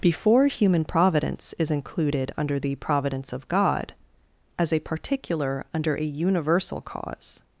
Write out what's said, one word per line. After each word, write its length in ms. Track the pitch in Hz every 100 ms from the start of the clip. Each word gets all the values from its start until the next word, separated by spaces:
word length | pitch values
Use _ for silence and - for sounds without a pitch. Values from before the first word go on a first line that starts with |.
Before 460 | 180 165 214 247 277
human 360 | - 196 170
providence 680 | 156 165 185 160 139 - - -
is 100 | 156
included 640 | 147 - - 151 139 131
under 240 | - 147 143
the 140 | 139
providence 580 | 139 - 147 139 135 139
of 160 | 123 -
God, 460 | 185 185 135 - - _ _ _ _ _ -
as 160 | 165
a 60 | 156
particular 840 | - 160 - 269 - 165 135 135 -
under 180 | 160 156
a 100 | 147
universal 760 | 151 143 175 185 147 175 - -
cause. 640 | - - - - - - _ _